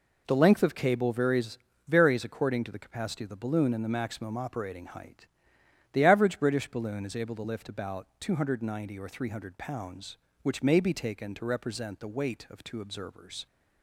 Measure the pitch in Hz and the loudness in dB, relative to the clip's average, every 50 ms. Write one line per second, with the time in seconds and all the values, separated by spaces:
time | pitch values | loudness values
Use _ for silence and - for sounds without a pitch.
0 | _ _ _ _ _ - 139 131 151 190 208 - - 156 - - - 131 123 120 | _ _ _ _ _ 0 4 8 8 8 8 8 6 0 2 0 0 0 2 2
1 | 123 123 113 120 123 127 127 127 117 113 - _ _ _ _ _ _ - 147 170 | 0 0 0 0 0 2 2 0 0 -2 -10 _ _ _ _ _ _ 4 6 8
2 | 170 151 127 117 120 117 - - 147 135 123 120 113 107 104 104 - - - 120 | 8 8 6 2 -2 -8 -4 -2 0 0 2 0 -2 -4 -8 -12 -14 -12 -8 -8
3 | 113 107 - - 110 95 104 95 113 127 151 170 147 127 117 110 110 110 117 117 | -6 -6 -6 -8 -10 -12 -10 -8 -4 0 2 4 4 4 2 0 0 -2 -2 -2
4 | 117 117 - - 120 110 107 120 127 123 - 120 104 95 90 87 87 - - - | -2 -4 -6 -10 -8 -8 -6 -6 -8 -6 -6 -6 -6 -6 -8 -10 -14 -14 -14 -16
5 | - - - _ - _ _ _ _ _ _ _ _ _ _ _ _ _ - 135 | -16 -16 -20 _ -20 _ _ _ _ _ _ _ _ _ _ _ _ _ 0 4
6 | 143 170 202 208 214 190 - - 147 143 139 139 - - - 123 113 110 104 101 | 8 8 8 8 6 2 2 2 2 2 2 2 -2 -4 -6 -4 -4 -4 -4 -4
7 | 98 98 - 117 113 113 117 110 107 110 113 110 - - 107 - 101 98 95 92 | -6 -6 -6 -6 -6 -6 -8 -8 -6 -6 -6 -6 -8 -10 -10 -8 -8 -8 -8 -10
8 | 98 _ _ _ - - 190 139 156 139 131 113 113 110 107 107 104 98 101 98 | -12 _ _ _ -4 -2 0 0 0 -2 -2 -2 -2 -6 -4 -6 -8 -10 -10 -10
9 | 98 92 - - 131 110 101 110 98 95 90 - - - 147 120 98 90 90 92 | -12 -12 -8 -8 -6 -6 -6 -8 -10 -12 -14 -12 -10 -8 -8 -8 -8 -10 -12 -14
10 | 98 - - _ _ _ _ _ _ 139 123 - - 139 156 180 185 196 151 - | -16 -16 -18 _ _ _ _ _ _ -4 -2 2 4 4 4 6 4 2 -2 -2
11 | - 113 104 - 107 101 98 - 117 117 123 117 - 123 104 117 117 104 95 _ | -4 -6 -6 -6 -8 -10 -8 -8 -4 -4 -4 -4 -4 -8 -8 -6 -8 -10 -10 _
12 | 113 104 107 135 143 135 110 _ - _ - - - - - 113 101 101 - 104 | -12 -8 -6 -4 -4 -4 -6 _ -14 _ -20 -18 -16 -12 -10 -10 -10 -10 -10 -10
13 | 95 87 - - - 95 - - - _ _ _ _ _ _ _ | -10 -12 -14 -18 -20 -14 -14 -14 -14 _ _ _ _ _ _ _